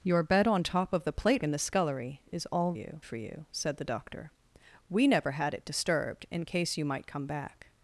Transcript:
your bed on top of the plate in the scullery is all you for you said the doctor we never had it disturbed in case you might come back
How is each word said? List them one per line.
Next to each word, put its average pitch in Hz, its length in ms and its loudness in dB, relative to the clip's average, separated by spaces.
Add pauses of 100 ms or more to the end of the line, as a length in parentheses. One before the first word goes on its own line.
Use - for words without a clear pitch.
your 175 200 4
bed 190 240 6
on 196 160 4
top 180 300 0
of 175 100 0
the 156 80 -2
plate - 320 2
in 151 80 0
the 147 60 0
scullery 143 640 0 (100)
is 170 160 -6
all 175 260 0
you 156 280 -8
for - 160 -10
you 113 340 -8
said 143 260 -4
the - 80 -6
doctor - 460 -6 (580)
we 240 200 4
never 151 240 4
had 147 200 0
it - 120 -8
disturbed 143 680 -2
in 170 140 -4
case 175 320 -2
you 151 80 -2
might 139 220 -4
come 139 200 -8
back 147 400 -8 (160)